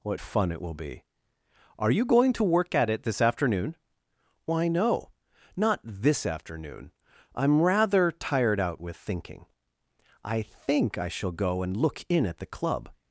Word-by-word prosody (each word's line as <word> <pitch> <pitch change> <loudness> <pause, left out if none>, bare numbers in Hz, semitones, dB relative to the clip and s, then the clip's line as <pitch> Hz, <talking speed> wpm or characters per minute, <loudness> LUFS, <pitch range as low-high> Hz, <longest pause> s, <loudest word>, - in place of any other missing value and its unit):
What 105 -1 -4
fun 100 -6 -1
it 85 - -7
will 85 -3 -7
be! 75 -2 -11 0.7
Are 110 +1 +1
you 230 - +3
going 245 +2 +6
to 220 - +1
work 175 0 +2
at 110 - +4
it 110 - -2
this 115 -2 -3
afternoon?' 120 - +1 0.7
'Why, 165 +1 0
no! 185 +8 +1 0.5
not 215 +2 +2
this 115 +7 0
afternoon. 80 -1 -8 0.4
I'm 145 +4 +4
rather 190 -1 +4
tired 125 -10 0
out 85 -3 -2
with 85 -1 -9
thinking. 90 -6 -9 0.8
I 110 +1 -2
think 115 0 -1
I 90 0 -3
shall 90 +1 -4
go 90 +1 -2
and 95 +2 -3
look 155 +4 -1
in 170 - +3
at 85 -2 -7
the - - -9
club.' - - -4
115 Hz, 165 wpm, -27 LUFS, -, 0.8 s, going